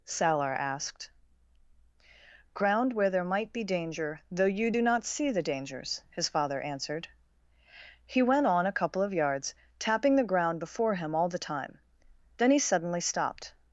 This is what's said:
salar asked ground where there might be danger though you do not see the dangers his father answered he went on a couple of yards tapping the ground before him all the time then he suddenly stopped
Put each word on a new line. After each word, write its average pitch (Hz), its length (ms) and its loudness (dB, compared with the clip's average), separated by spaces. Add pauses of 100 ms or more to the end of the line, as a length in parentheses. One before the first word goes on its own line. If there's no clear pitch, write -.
salar 151 480 0
asked 139 600 -6 (1400)
ground 214 380 2
where 202 180 2
there 180 120 0
might 196 300 -2
be 233 100 -4
danger 165 560 -4 (120)
though 180 140 2
you 202 260 2
do 233 120 2
not 233 220 2
see - 260 -4
the 196 140 0
dangers 135 680 -6
his - 200 -6
father 139 320 -2
answered 147 480 -8 (960)
he - 180 2
went 269 240 4
on 175 180 4
a 196 60 2
couple 185 320 0
of 202 100 -2
yards 139 400 0 (240)
tapping 226 380 2
the 269 80 4
ground 170 380 0
before 220 340 -2
him 156 200 -4
all 170 120 2
the 175 100 -4
time 147 420 -8 (580)
then 247 140 6
he 285 80 6
suddenly 175 420 0
stopped - 520 -4 (200)